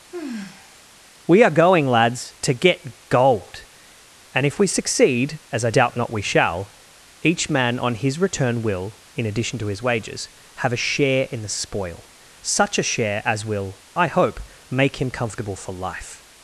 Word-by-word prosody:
We 185 +8 +9
are 225 - +6
going, 165 -2 +5
lads, 120 0 +1
to 145 - +2
get 135 -3 0
gold; - - +2 0.7
and 130 +2 +2
if 145 +8 -3
we 200 - +6
succeed, 140 +1 +2
as - - -2
I 115 - +1
doubt 120 +2 +3
not 120 -1 -3
we 110 -3 -4
shall, - - +1 0.5
each 165 +2 +2
man 125 -4 +1
on 120 -1 -1
his 135 +8 -3
return 135 -11 0
will, 100 -1 -5 0.2
in 120 - -4
addition 115 +3 -4
to 105 - -5
his 100 -1 -6
wages, 120 -4 -3 0.3
have 130 - -1
a 120 - -1
share 135 -2 +2
in 125 -5 -8
the 105 - -11
spoil 95 -4 -6 0.3
such - - +2
a - - +1
share 105 -2 -1
as 110 -1 0
will, 100 -3 -6 0.2
I - - +4
hope, - - +1 0.3
make 135 +2 0
him 135 - -1
comfortable 110 -4 -7
for 95 - -11
life." 95 0 -10
120 Hz, 170 wpm, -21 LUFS, 110-135 Hz, 0.7 s, We